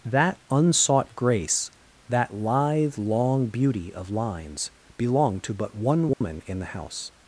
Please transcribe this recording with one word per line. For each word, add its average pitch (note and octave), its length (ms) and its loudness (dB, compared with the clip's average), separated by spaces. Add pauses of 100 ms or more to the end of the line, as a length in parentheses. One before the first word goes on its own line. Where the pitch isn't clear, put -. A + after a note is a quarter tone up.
That C#3 340 2 (100)
unsought C#3+ 640 4
grace, A#2 540 0 (400)
that A#2+ 240 0
lithe C#3+ 640 0
long A#2+ 500 2
beauty A2 460 -2
of F#2 160 -12
lines, F2+ 640 -6 (260)
belonged A#2+ 460 2
to - 100 -6
but G2+ 220 -6
one C#3+ 360 2
woman E2+ 380 -2
in F#2 120 -6
the F#2 80 -6
house. - 440 -12 (160)